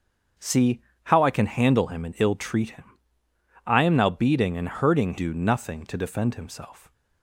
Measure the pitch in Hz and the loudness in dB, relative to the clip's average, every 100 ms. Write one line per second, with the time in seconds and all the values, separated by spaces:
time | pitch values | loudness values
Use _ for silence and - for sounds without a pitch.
0 | _ _ _ _ - 131 123 117 _ _ | _ _ _ _ -2 2 2 0 _ _
1 | - 160 147 123 101 - 123 120 82 82 | 2 4 4 0 -2 2 2 2 0 -6
2 | 82 - 107 104 - 110 110 - - _ | -10 0 0 0 -2 -2 -2 -8 -20 _
3 | _ _ _ _ _ _ - 117 170 151 | _ _ _ _ _ _ 2 4 4 4
4 | 98 90 120 147 95 87 87 - 135 165 | 2 2 0 2 0 -2 -6 -2 0 2
5 | 95 90 87 80 92 120 - 80 80 90 | -2 -2 -4 -2 0 -2 -4 -14 -10 -8
6 | 90 - 117 - 87 - - - _ _ | -6 -4 -4 -4 -14 -16 -18 -20 _ _
7 | _ _ | _ _